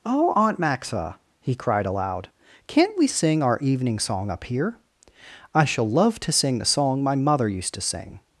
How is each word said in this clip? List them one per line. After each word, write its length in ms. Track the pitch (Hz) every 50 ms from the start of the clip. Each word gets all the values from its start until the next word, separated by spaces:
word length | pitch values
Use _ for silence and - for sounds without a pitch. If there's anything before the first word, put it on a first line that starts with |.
| _
"Oh, 280 | 220 254 285 320 349 -
Aunt 220 | 208 220 220 -
Maxa," 600 | - 165 151 135 - - - 123 101 82 85 95 _ _ _ _ _
he 140 | _ - 123
cried 320 | - - 127 110 104 98
aloud, 440 | 95 95 98 95 95 92 92 101 - _ _ _ - - - _
"Can't 300 | - - 294 349 427 440
we 80 | 381 302
sing 380 | 262 - - - 156 156 156 147
our 160 | 123 117 -
evening 400 | 143 135 135 127 127 123 113 104
song 320 | - - 110 92 98 101
up 140 | 87 - -
here? 340 | - 123 127 156 226 233 _ _ _ _ _ - - _ _ - - - - - - -
I 120 | 156 156
shall 220 | - - - 117
love 320 | 107 110 156 202 233 220 -
to 100 | - -
sing 260 | 151 - - 139 127
the 80 | 113 107
song 380 | - - 147 143 135 131 135 139
my 120 | 139 139
mother 320 | 139 135 147 151 139 120
used 260 | 107 98 92 90 - -
to 80 | 101
sing." 400 | - - - 87 - - 95 95 _ _ _ _